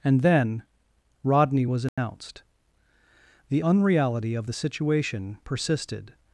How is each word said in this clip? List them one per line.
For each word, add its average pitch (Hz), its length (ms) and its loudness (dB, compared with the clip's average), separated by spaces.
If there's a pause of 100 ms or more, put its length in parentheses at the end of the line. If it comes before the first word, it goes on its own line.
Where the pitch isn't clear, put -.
And 135 180 4
then 127 420 2 (600)
Rodney 135 420 2
was 123 200 -2
announced. 120 600 -8 (1040)
The 151 140 0
unreality 156 720 2
of 113 120 -6
the 117 80 -6
situation 143 920 -4
persisted. 110 720 -6 (180)